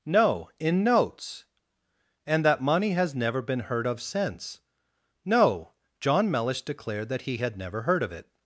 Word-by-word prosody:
"No, 210 +7 +3
in 165 +5 +2
notes." 235 +1 +1 0.8
"And 155 +1 +1
that 150 -3 +5
money 165 +10 +2
has 180 -4 0
never 125 0 -1
been 130 0 -3
heard 115 +1 -3
of 120 -1 -2
since?" 200 +9 -5 0.6
No; - - +3 0.3
John 205 -1 +2
Mellish 130 -2 -1
declared 110 -7 -7
that 130 -1 -4
he 130 -3 -4
had 120 -3 -4
never 95 +4 -7
heard 180 +6 +2
of - - -2
it. 80 - -14
130 Hz, 165 wpm, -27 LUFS, 120-175 Hz, 0.8 s, that